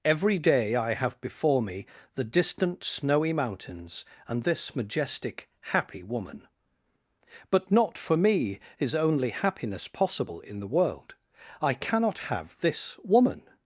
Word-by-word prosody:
Every 185 Hz, +6 st, +3 dB
day 120 Hz, -7 st, +4 dB
I 115 Hz, -2 st, +1 dB
have 125 Hz, -1 st, -3 dB
before 135 Hz, +1 st, +1 dB
me 95 Hz, -3 st, -6 dB, 0.3 s
the 130 Hz, -, -1 dB
distant 175 Hz, -, 0 dB
snowy 150 Hz, +2 st, +1 dB
mountains 90 Hz, -, -5 dB, 0.2 s
and 120 Hz, 0 st, -2 dB
this 170 Hz, +5 st, -1 dB
majestic, 110 Hz, -6 st, -4 dB
happy 95 Hz, -, -1 dB
woman. 105 Hz, +1 st, -7 dB, 1.0 s
But 190 Hz, 0 st, +2 dB
not 225 Hz, +1 st, +4 dB
for 160 Hz, -2 st, +1 dB
me 175 Hz, -, +3 dB, 0.2 s
is 140 Hz, +1 st, 0 dB
only 155 Hz, -5 st, +2 dB
happiness 120 Hz, -, -3 dB
possible 180 Hz, -, -2 dB
in 100 Hz, 0 st, -11 dB
the 100 Hz, -, -7 dB
world; 170 Hz, -, 0 dB, 0.5 s
I -, -, +2 dB
cannot 225 Hz, -2 st, +1 dB
have -, -, -5 dB
this -, -, -1 dB
woman! 235 Hz, +4 st, +5 dB
145 Hz, 135 wpm, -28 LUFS, 115-185 Hz, 1.0 s, woman